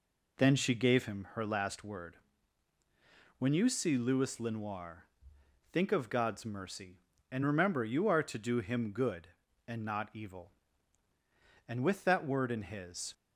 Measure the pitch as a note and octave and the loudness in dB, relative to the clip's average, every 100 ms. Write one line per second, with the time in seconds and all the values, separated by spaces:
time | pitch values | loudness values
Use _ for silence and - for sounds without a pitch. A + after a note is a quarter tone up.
0 | _ _ _ - C3+ C#3 - A2+ B2+ B2 | _ _ _ 4 6 6 2 4 6 6
1 | A2+ G2+ F#2+ - G#2+ G#2 G2 - G#2 G2 | 4 -8 -6 -6 -2 0 -2 -4 -10 -10
2 | E2+ - _ _ _ _ _ _ _ _ | -10 -16 _ _ _ _ _ _ _ _
3 | _ - - _ C3 D#3 B3 - F3+ C3 | _ -20 -20 _ 2 4 2 2 2 2
4 | A#2+ C3 C3 - A2+ A2 G#2 F#2+ F2 E2 | 2 2 0 -2 -4 -4 -6 -8 -10 -14
5 | - _ - - _ _ _ D#3 G3 F3+ | -20 _ -20 -20 _ _ _ -2 2 0
6 | A#2 B2 A2+ G2+ A2+ G2+ F#2 - F#2 F#2 | 2 0 0 -2 -8 -8 -8 -12 -14 -20
7 | _ _ _ C3 C#3+ D3+ G3 D3 A2 C3+ | _ _ _ -2 2 4 2 2 0 0
8 | G#3+ D#3+ D3+ A2+ G#2+ A#2+ G2 A#2+ A2 G2 | 2 2 0 -4 0 0 0 -2 -2 -2
9 | B2+ F2 - _ _ _ - A#2 A2 G#2 | -2 -2 -14 _ _ _ -10 -8 -4 -4
10 | G#2+ G#2+ G#2+ F#2 E2+ _ _ _ _ _ | -6 -10 -12 -12 -16 _ _ _ _ _
11 | _ _ _ _ _ - - A#2+ C#3 G3 | _ _ _ _ _ -20 -8 0 0 2
12 | - F3+ C#3+ C3+ B2+ A2+ G2 G#2+ F2+ F#2 | 2 2 2 0 0 -2 -4 -10 -10 -10
13 | - - _ | -12 -12 _